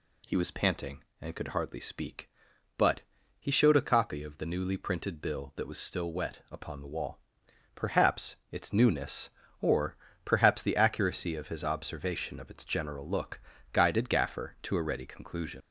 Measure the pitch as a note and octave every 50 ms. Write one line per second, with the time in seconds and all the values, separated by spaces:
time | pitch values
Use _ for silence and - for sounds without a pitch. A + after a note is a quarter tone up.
0 | _ _ _ _ - - F2 F2+ F2 - - - - F#2+ E2+ - - C#2+ C#2 C#2
1 | _ _ _ _ D2+ D#2 D#2+ - - - - F2+ E2+ - - - - - - -
2 | D#2 C#2 - - - _ _ _ _ _ _ _ _ _ _ - G#2+ F2 - -
3 | - _ _ _ _ _ _ _ _ C#3+ C#3+ - - D3+ D3+ C#3+ C3+ - B2+ A#2+
4 | A2 - - D2 D2+ D2+ D2+ - - E2 F2 F#2 F#2+ F#2 F#2+ F#2 - - F#2 E2
5 | - G2+ E2+ D2+ - D#2+ D2 C#2+ C#2 C#2 _ - - C#2 D2 - - - - F#2
6 | F2 E2+ E2 F2 E2+ - - - - _ C#2 - - - D2 C#2+ C#2+ C#2+ D2 D#2+
7 | D2 - - _ _ _ _ _ _ _ _ _ _ _ _ - - G#2 - C4+
8 | - - - - - - - _ _ _ - - - - - G2+ B2 A#2 E2 C#2
9 | C2+ - - - - - _ _ _ _ _ _ - F3+ - D2+ D2 - - _
10 | - - - _ _ - A#2 G#2 A2+ G#2+ - - - G#2 - - G#2+ A2 - -
11 | G2+ F2+ - - - F2+ D#2+ D#2 D2+ - E2+ D#2+ D#2 D2+ D#2 D2+ - - - D2+
12 | D2+ F2+ F2 - - - C#2+ C#2 - - - - - - - F2 D#2 D2 D2 C#2
13 | C#2 D#2 F#2+ F2+ - - - - - - - - - - - G2+ F2 F2 E2 A#2
14 | B2 - - D2+ C2 - - - B1 - - - - - G#2 F2 D#2+ D#2 C#2+ C2+
15 | D2+ - - - - - - E2+ E2 - - C2+ _ _